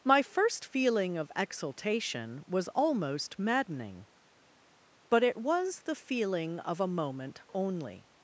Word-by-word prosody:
"My 275 Hz, +1 st, +9 dB
first 395 Hz, -, +1 dB
feeling 220 Hz, -10 st, +2 dB
of 155 Hz, -2 st, -5 dB
exultation 155 Hz, -, -3 dB
was 185 Hz, 0 st, -1 dB
almost 195 Hz, -, 0 dB
maddening. 150 Hz, -, -1 dB, 1.0 s
But 235 Hz, +1 st, +7 dB
it 245 Hz, -, +5 dB
was 345 Hz, +10 st, 0 dB
the 315 Hz, -2 st, -3 dB
feeling 185 Hz, -11 st, -2 dB
of 175 Hz, +2 st, -4 dB
a 190 Hz, -, +2 dB
moment 140 Hz, -6 st, -4 dB
only. 190 Hz, -7 st, -4 dB
190 Hz, 125 wpm, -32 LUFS, 155-250 Hz, 1.0 s, My